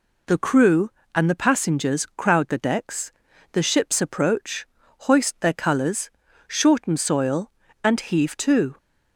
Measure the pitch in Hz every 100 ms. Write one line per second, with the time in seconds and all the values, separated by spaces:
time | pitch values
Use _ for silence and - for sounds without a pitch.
0 | _ _ - 180 - 262 226 165 208 _
1 | _ 165 165 180 240 269 - 147 139 147
2 | - - 202 170 147 135 127 185 - -
3 | - _ _ _ _ 180 165 294 - -
4 | 170 - 147 220 - - - _ _ _
5 | - 269 - - 233 - - 143 139 214
6 | - _ _ _ _ - 302 294 - 160
7 | - 143 131 143 214 _ _ _ 214 226
8 | - 165 151 - - 277 139 - _ _
9 | _